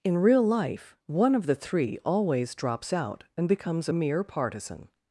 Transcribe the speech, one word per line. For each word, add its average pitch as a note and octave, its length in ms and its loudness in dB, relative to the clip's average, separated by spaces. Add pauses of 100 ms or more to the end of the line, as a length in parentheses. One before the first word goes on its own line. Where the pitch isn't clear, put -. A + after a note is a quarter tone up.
In F3 140 0
real A#3 240 6
life G#3 640 -2
one A3 300 2
of G#3+ 100 -2
the C#3+ 80 2
three C3+ 500 -2
always D#3+ 520 0
drops - 360 -4
out D3 340 -4 (120)
and F3 100 0
becomes E3+ 400 0
a - 60 0
a - 60 0
mere E3 320 0
partisan. G#2+ 640 -8 (180)